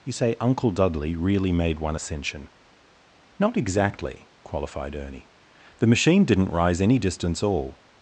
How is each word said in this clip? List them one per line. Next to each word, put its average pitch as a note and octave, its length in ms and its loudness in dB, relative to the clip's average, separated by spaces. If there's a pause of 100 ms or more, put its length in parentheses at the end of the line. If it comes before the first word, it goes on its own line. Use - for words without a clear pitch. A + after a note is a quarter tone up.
You C3 80 -8
say A#2+ 300 0
Uncle B2 320 2
Dudley E2+ 440 0
really F#2+ 360 0
made E2+ 280 0
one D#2 160 -4
ascension?" D2 560 -8 (880)
"Not G#3 180 0
exactly," G2 680 -2 (160)
qualified C#2+ 520 -8
Ernie. C#2 340 -12 (500)
"The A#2 80 4
machine D#3+ 380 6
didn't F#2+ 240 4
rise F2 320 2
any B2 180 4
distance F2 420 -2
all. D2+ 380 -4 (220)